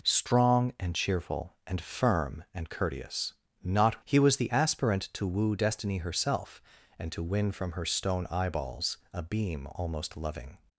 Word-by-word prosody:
Strong 125 0 +5
and 90 -3 -3
cheerful, 90 0 -1
and 90 0 -3
firm - - 0
and 80 -1 -7
courteous; - - -3 0.3
not; 105 +4 +4
he 140 - +5
was 140 -1 +7
the 120 -2 -1
aspirant 120 -7 +2
to 100 - -3
woo 105 +3 +1
Destiny 105 -2 0
herself, 85 -1 -2 0.4
and 80 -1 -7
to 85 - -4
win 100 +4 0
from 95 -2 -5
her 85 -1 -5
stone 90 +1 0
eyeballs 85 -8 -2
a 90 - -5
beam 85 -6 -4
almost 80 -3 -5
loving. 75 +1 -8
95 Hz, 150 wpm, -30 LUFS, 85-110 Hz, 0.4 s, was